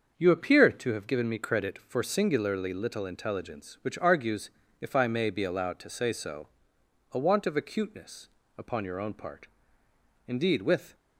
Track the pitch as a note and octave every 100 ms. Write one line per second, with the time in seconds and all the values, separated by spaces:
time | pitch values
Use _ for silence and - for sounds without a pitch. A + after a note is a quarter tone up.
0 | _ _ F3 E3 - D4 F#3+ - B2+ A2
1 | G2+ B2+ A#2 A2 - A2 F#2+ - _ B2
2 | A2+ - G#3 C3 G#2 F#2+ F#2 F#2 A2+ A2
3 | F#2+ F2+ A2 G2 E2+ D2 - - C3 -
4 | F3 F3 A2+ G#2 - _ _ _ - C#3
5 | A#2+ A2+ A2 F#2+ F#2 F#2 F2+ F2 E2+ -
6 | A#2+ G#2+ E2+ D2 D2+ _ _ _ _ _
7 | _ B2+ D#3 G3+ F#3+ D3 - - G#3 -
8 | - - - _ _ - - A#2 F#2+ F2+
9 | G#2+ G2 E2+ C#2+ - _ _ _ _ _
10 | _ _ - B2 F#3 C3 G#2+ F3+ - _
11 | _